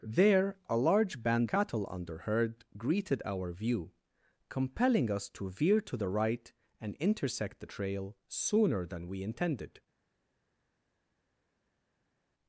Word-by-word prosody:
There 190 Hz, -, +5 dB
a 115 Hz, -, +1 dB
large 185 Hz, -, +3 dB
band 115 Hz, 0 st, +2 dB
cattle 120 Hz, -, 0 dB
under 85 Hz, -3 st, -7 dB
herd 115 Hz, +1 st, -1 dB
greeted 140 Hz, -, 0 dB
our 95 Hz, -3 st, -4 dB
view, 110 Hz, -2 st, -2 dB, 0.6 s
compelling 130 Hz, -, +2 dB
us 100 Hz, 0 st, -2 dB
to 95 Hz, -1 st, -7 dB
veer 180 Hz, -, +4 dB
to 210 Hz, -, -6 dB
the 100 Hz, -3 st, -2 dB
right 110 Hz, +4 st, -1 dB, 0.3 s
and 105 Hz, -2 st, -6 dB
intersect 160 Hz, -, -1 dB
the -, -, -12 dB
trail 100 Hz, +1 st, -5 dB
sooner 200 Hz, -, +2 dB
than 85 Hz, +1 st, -9 dB
we 95 Hz, 0 st, -6 dB
intended. 140 Hz, -, -3 dB
115 Hz, 120 wpm, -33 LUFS, -, 0.6 s, There